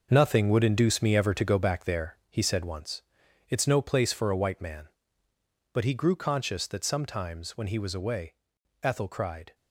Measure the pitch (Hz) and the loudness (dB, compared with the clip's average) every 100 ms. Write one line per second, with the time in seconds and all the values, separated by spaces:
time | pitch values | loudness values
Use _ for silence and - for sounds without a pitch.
0 | _ 131 147 117 104 110 113 107 117 - | _ 4 6 4 4 4 4 4 4 4
1 | 113 107 101 92 104 101 95 87 - 85 | 2 4 2 0 0 2 2 -2 -2 -4
2 | 80 _ _ - 101 92 87 78 76 - | -4 _ _ -4 -2 -2 -4 -10 -12 -14
3 | _ _ _ _ _ 127 - 143 - 135 | _ _ _ _ _ -2 2 2 2 0
4 | 117 - 107 95 98 92 85 78 76 _ | 2 0 0 0 -2 -2 -10 -12 -16 _
5 | _ _ _ _ _ _ _ 127 113 123 | _ _ _ _ _ _ _ -2 -2 0
6 | 160 185 - 143 - 92 - 101 - 143 | 0 0 -2 -2 -4 -6 -6 -6 -4 -4
7 | 147 107 90 82 85 - 104 110 101 92 | -4 -6 -6 -8 -12 -8 -4 -4 -4 -6
8 | 98 110 82 _ _ _ _ _ 135 120 | -4 -6 -8 _ _ _ _ _ -4 -2
9 | 101 - 95 82 82 _ _ | -6 -4 -6 -6 -16 _ _